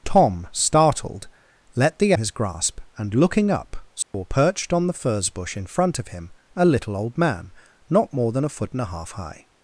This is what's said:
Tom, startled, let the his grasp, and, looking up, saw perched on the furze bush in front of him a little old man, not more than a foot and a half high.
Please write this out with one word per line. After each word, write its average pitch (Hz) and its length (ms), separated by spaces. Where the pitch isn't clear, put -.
Tom, 101 480
startled, - 760
let 139 240
the 202 180
his 110 140
grasp, 90 500
and, 104 160
looking 185 380
up, - 260
saw - 320
perched - 480
on 175 140
the 175 60
furze 104 360
bush - 260
in 95 120
front 180 320
of - 100
him 87 240
a 180 100
little 113 320
old 113 200
man, 98 340
not 190 240
more 120 200
than 135 120
a 147 40
foot - 220
and 127 100
a 120 40
half 82 280
high. 82 340